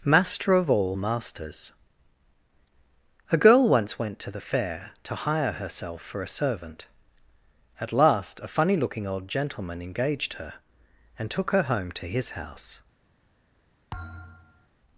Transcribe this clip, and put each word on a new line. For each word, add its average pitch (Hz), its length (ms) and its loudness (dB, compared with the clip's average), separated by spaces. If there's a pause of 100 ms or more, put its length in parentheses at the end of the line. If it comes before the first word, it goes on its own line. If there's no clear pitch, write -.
MASTER 180 500 4
OF 185 140 4
ALL 98 280 4
MASTERS 95 800 -4 (1600)
A 160 40 4
girl 240 300 8
once 117 320 2
went 107 200 -4
to - 120 -10
the 101 80 -8
fair 87 520 -4 (120)
to - 100 -6
hire 151 380 0
herself 87 500 -6
for - 200 -6
a 90 60 -6
servant. 87 580 -4 (960)
At 113 100 -6
last 120 480 4
a - 80 -10
funny 180 300 2
looking 110 280 -2
old 95 220 -4
gentleman 98 540 -6
engaged 123 540 -4
her, - 180 -12 (640)
and 110 120 -4
took - 200 -2
her 190 140 4
home 101 280 -2
to - 140 -8
his 117 240 -2
house. - 520 -12 (2250)